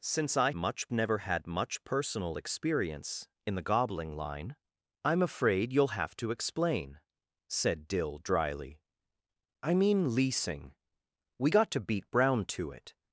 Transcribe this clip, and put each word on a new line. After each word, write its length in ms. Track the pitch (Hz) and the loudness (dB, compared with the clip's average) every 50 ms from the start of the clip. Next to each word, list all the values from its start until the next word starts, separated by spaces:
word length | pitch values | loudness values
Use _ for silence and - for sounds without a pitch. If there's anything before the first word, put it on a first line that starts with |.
| - | -4
"Since 320 | - - 156 156 143 - | -2 -2 -2 -2 0 2
I 160 | 139 123 139 - | 2 2 2 2
much 360 | 85 85 98 - - - _ | 0 -2 -2 -2 -4 -6 _
never 260 | 120 113 113 107 110 101 | 0 0 2 2 0 -2
had 280 | 101 101 87 82 - | 0 -2 -2 -2 -2
much 360 | 87 85 87 107 _ - - _ | -2 -2 -2 -2 _ -6 -10 _
personal 540 | - 131 135 147 - - 110 92 85 80 | -4 -2 -2 -2 -2 -4 -4 -2 -2 -4
experience 880 | 82 - - - - - 160 160 135 101 80 76 71 71 - - - - _ _ _ _ | -4 -6 -6 -8 -4 -2 0 0 0 0 -2 -4 -8 -8 -10 -10 -10 -12 _ _ _ _
in 80 | 107 98 | -4 -4
the 80 | 92 80 | -4 0
'gobbling' 520 | - 104 117 127 113 98 82 80 78 76 | 2 2 2 2 0 -2 -4 -4 -6 -6
line, 400 | 76 76 73 73 73 78 113 147 _ _ _ _ _ _ _ _ _ - | -6 -6 -6 -6 -6 -8 -8 -10 _ _ _ _ _ _ _ _ _ -2
I'm 200 | 143 165 180 180 | 0 2 2 2
afraid 500 | 165 - - 131 113 98 95 107 123 127 | 0 0 2 4 4 4 4 0 2 4
you'll 240 | 143 139 127 104 107 | 4 4 4 2 -2
have 160 | 82 78 - | -4 -4 -4
to 120 | - 90 87 | -6 -4 -4
explain," 680 | 117 - - - _ 156 170 170 147 95 71 67 71 - _ _ _ _ _ _ _ _ _ _ | -4 -4 -6 -6 _ 0 0 2 0 0 -2 -6 -12 -18 _ _ _ _ _ _ _ _ _ _
said 380 | - - - 113 85 78 78 | -6 0 0 0 0 -2 -4
Dill 320 | _ 98 90 82 76 73 76 | _ -2 0 0 -2 -4 -8
dryly. 600 | - - 92 85 78 73 73 73 69 65 76 _ _ _ _ _ _ _ _ _ _ _ _ _ _ _ _ _ - | -2 0 2 2 2 0 -2 -6 -8 -10 -12 _ _ _ _ _ _ _ _ _ _ _ _ _ _ _ _ _ -2
"I 100 | 147 175 | 0 2
mean 400 | 185 196 208 208 196 180 135 113 | 4 4 4 4 4 2 2 4
leasing. 600 | 127 135 131 123 - - - 78 71 76 71 _ _ _ _ _ _ _ _ _ _ _ _ _ _ | 2 2 2 0 -2 -4 -4 -6 -6 -8 -16 _ _ _ _ _ _ _ _ _ _ _ _ _ _
We 100 | 123 | 2
got 240 | 151 180 208 220 - | 6 6 6 4 4
to 80 | - 131 | 0 -4
beat 320 | 101 - 110 98 - _ | -2 0 -2 -2 -4 _
Brown 340 | - 120 131 135 131 117 95 | 2 4 4 4 4 2 0
to 240 | - - - 87 71 | -2 -4 -4 -4 -6
it. 240 | 65 60 _ - _ _ _ _ | -6 -10 _ -20 _ _ _ _